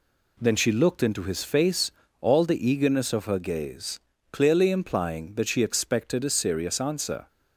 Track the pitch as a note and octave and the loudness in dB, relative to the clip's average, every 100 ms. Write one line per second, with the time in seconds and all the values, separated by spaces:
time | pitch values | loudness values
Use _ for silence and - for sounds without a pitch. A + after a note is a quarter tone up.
0 | _ _ _ _ A#2 G#2+ A#2+ A2 F3 - | _ _ _ _ 0 2 2 4 2 2
1 | A#2 G#2 F#2 F2+ - D3 F3 F3 - _ | -2 0 -6 -6 0 2 2 0 -6 _
2 | _ _ G#2+ D3 E3+ E3 A#2 C#3 C#3 C3+ | _ _ 2 4 4 0 0 2 2 0
3 | B2+ A2 G#2+ G2 E2+ E2 C#2+ B1+ - - | -2 -4 -2 -4 -2 -4 -4 -8 -12 -12
4 | _ _ _ - C#3+ E3+ F#3+ F#3+ F3 G#2+ | _ _ _ 2 4 6 4 2 -2 -2
5 | F2 E2 D#2+ G#2+ A2 - G#2+ - - A#2 | -2 -4 -6 -4 -2 0 0 0 -2 -2
6 | - B2+ C#3+ - G2+ D#2+ E2+ - C3+ D3+ | -2 -4 -2 -2 0 -2 -2 -4 -4 -4
7 | - C#2 - _ _ | -6 -8 -10 _ _